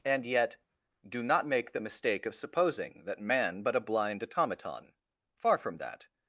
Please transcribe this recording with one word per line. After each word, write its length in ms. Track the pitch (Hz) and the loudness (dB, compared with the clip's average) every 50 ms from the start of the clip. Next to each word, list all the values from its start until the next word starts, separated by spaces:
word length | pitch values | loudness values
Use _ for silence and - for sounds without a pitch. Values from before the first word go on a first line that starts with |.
| _ | _
And 200 | 135 139 131 117 | 2 2 2 2
yet, 320 | 120 127 120 120 117 - _ _ _ _ _ _ _ _ _ _ | 2 4 4 4 4 0 _ _ _ _ _ _ _ _ _ _
do 160 | 98 - 120 120 | -6 -4 -4 2
not 240 | 123 156 170 - | 2 2 2 4
make 240 | 147 135 123 113 - | 2 0 0 0 -2
the 100 | - 123 | -6 -6
mistake 440 | 107 107 - - - 120 104 95 - | -6 -6 -8 -2 0 0 0 0 -2
of 100 | 113 101 | -6 -6
supposing 680 | - - - - 165 180 175 131 98 87 - - - 80 | -6 -10 -4 0 2 2 2 2 -2 -6 -8 -10 -12 -8
that 140 | 92 98 - | -8 -8 -6
Man 440 | 104 104 127 131 113 90 87 98 101 | -2 0 2 2 2 0 -2 0 -2
but 120 | 123 117 | 0 0
a 40 | 127 | 0
blind 440 | 113 - 110 110 104 104 104 101 113 | 0 2 0 0 2 0 -2 -4 -6
automaton 680 | - - 175 160 123 92 - - 92 67 58 69 - _ _ _ _ _ _ _ _ _ | -4 0 0 0 0 0 -6 -6 -10 -10 -10 -14 -18 _ _ _ _ _ _ _ _ _
far 200 | _ - 233 202 | _ 2 2 2
from 200 | 147 - 104 85 | 2 0 -6 -6
that. 340 | 76 69 60 - - - _ _ _ _ | -6 -10 -10 -10 -14 -18 _ _ _ _